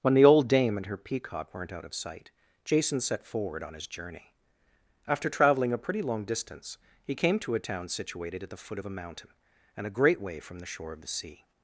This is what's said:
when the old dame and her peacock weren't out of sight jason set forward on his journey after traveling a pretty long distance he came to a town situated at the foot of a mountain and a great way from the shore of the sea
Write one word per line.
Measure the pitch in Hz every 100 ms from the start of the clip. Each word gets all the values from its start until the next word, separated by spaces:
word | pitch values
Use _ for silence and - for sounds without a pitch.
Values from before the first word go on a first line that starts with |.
when | 131
the | 135
old | 139 156 123
dame | 131 123 101
and | 95
her | 101
peacock | - 131 - 82 78
weren't | 92 90
out | 87
of | -
sight | - 87 82 - _ _ _
jason | - 151 151 135
set | - -
forward | - 113 98 78
on | 78
his | 80 78
journey | - 87 80 _ _ _ _ _ _ _ _ -
after | 143 -
traveling | - 147 135 123
a | 120
pretty | - 214
long | 151 110
distance | 101 113 - 78 - - _ _
he | -
came | 135 170 214
to | -
a | 113
town | - 95 90
situated | - 98 90 85 90
at | 95
the | 101
foot | - 101
of | 98
a |
mountain | 95 87 78 - _ _ _ _ -
and | 104
a |
great | 101 143 175
way | 98 78
from | - 87
the | 87
shore | - 80
of | 78
the | 78
sea | - 80 73 _ _